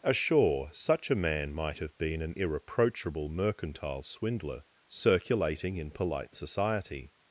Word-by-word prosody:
Ashore, 70 +1 +5
such 160 - +1
a - - +6
man 75 -5 0
might 80 -1 -3
have - - -7
been 80 0 -1
an 80 +1 -5
irreproachable 80 -3 0
mercantile 80 -6 -3
swindler, 110 - -5 0.2
circulating 90 +1 +2
in 75 -4 -6
polite - - -3
society. 100 -10 -3
80 Hz, 125 wpm, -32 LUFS, 75-95 Hz, 0.2 s, a